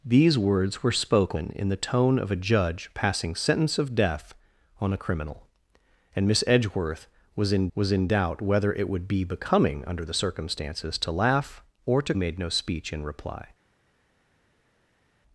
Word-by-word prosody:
These 140 Hz, +4 st, +6 dB
words 100 Hz, -2 st, +1 dB
were 120 Hz, -, +2 dB
spoken 105 Hz, -4 st, +1 dB
in 100 Hz, -, -3 dB
the 95 Hz, -, -1 dB
tone 125 Hz, +5 st, +3 dB
of 100 Hz, -5 st, -3 dB
a -, -, +1 dB
judge 95 Hz, -2 st, 0 dB
passing 85 Hz, 0 st, -1 dB
sentence 155 Hz, -, +2 dB
of 140 Hz, -4 st, -1 dB
death 100 Hz, -9 st, 0 dB, 0.5 s
on 100 Hz, -1 st, -1 dB
a -, -, -2 dB
criminal, 75 Hz, -6 st, -6 dB, 0.7 s
and 95 Hz, +1 st, +1 dB
Miss 110 Hz, +1 st, +4 dB
Edgeworth 95 Hz, -10 st, +1 dB, 0.3 s
was 105 Hz, -1 st, 0 dB
in 95 Hz, -2 st, +2 dB
was 100 Hz, -1 st, 0 dB
in 95 Hz, -2 st, +2 dB
doubt 95 Hz, -5 st, 0 dB
whether 100 Hz, 0 st, +2 dB
it 100 Hz, -2 st, -3 dB
would 95 Hz, -2 st, -4 dB
be 95 Hz, -1 st, -1 dB
becoming 85 Hz, -5 st, +1 dB
under 85 Hz, -2 st, -6 dB
the 80 Hz, +1 st, -9 dB
circumstances 80 Hz, -3 st, -3 dB
to 85 Hz, -, -2 dB
laugh 130 Hz, -, +1 dB, 0.2 s
or 125 Hz, +3 st, +3 dB
to -, -, -1 dB
made 90 Hz, -2 st, -2 dB
no 85 Hz, -3 st, -4 dB
speech 85 Hz, -1 st, -2 dB
in 80 Hz, -2 st, -7 dB
reply. 75 Hz, -1 st, -10 dB
95 Hz, 165 wpm, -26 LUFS, 85-110 Hz, 0.7 s, These